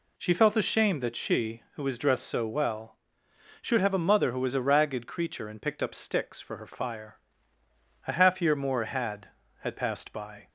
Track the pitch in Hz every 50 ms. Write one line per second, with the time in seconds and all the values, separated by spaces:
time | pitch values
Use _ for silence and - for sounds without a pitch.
0 | _ _ _ _ - - 175 - 220 214 - 226 190 - - 220 220 208 180 139
1 | 123 120 - - - - 180 131 113 110 113 117 _ _ _ - 139 139 123 113
2 | - 143 131 120 - - - 123 113 110 110 147 147 120 110 110 110 - _ _
3 | _ _ _ _ _ _ _ _ - - - - - - 233 202 185 196 185 185
4 | 165 180 208 202 156 127 123 127 127 127 127 135 123 135 143 151 151 147 135 123
5 | 117 - - - 170 165 - - 110 107 107 110 - 151 139 - 131 117 - -
6 | - - - 160 - _ - - - - 113 101 107 - - - 135 123 117 110
7 | 110 104 - _ _ _ _ _ _ _ _ _ _ _ _ _ _ _ _ _
8 | _ - 127 151 185 185 175 - 175 160 151 139 139 135 131 123 110 - - 131
9 | 123 110 104 104 104 - _ _ _ _ _ _ - 127 117 - 127 113 107 -
10 | - - - 110 107 107 104 104 101 _